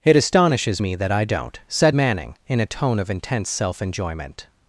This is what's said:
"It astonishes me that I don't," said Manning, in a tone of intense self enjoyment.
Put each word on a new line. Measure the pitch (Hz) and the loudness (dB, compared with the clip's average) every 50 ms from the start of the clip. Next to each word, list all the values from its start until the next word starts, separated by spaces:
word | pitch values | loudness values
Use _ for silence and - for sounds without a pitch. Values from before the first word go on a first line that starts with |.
| _ | _
"It | 156 156 | 6 6
astonishes | 147 - - - 185 180 165 135 113 - - 98 - | 6 4 4 4 4 4 4 2 0 -2 -4 -2 -2
me | 107 95 92 | -2 -4 -2
that | 90 98 95 | -2 -2 0
I | 101 104 107 | 0 0 0
don't," | 107 110 78 62 - - - - | 0 -2 -4 -4 -8 -14 -18 -14
said | _ - - 165 156 | _ 0 4 4 4
Manning, | 143 143 139 127 107 87 95 113 117 _ _ - | 4 4 2 2 0 -2 -6 -10 -16 _ _ -4
in | 131 120 | -2 -2
a | 110 | -2
tone | - - - 147 131 117 104 | -2 -4 -2 -2 0 0 0
of | 95 90 | -2 -2
intense | 98 90 - - 135 113 95 - | -4 -6 -4 -4 -4 -4 -4 -4
self | - - 110 92 90 - | -4 -2 -2 -4 -2 -4
enjoyment. | 104 95 90 - 95 85 80 80 71 69 - - - _ _ _ _ | -6 -4 -4 -4 -6 -6 -6 -8 -10 -12 -14 -18 -20 _ _ _ _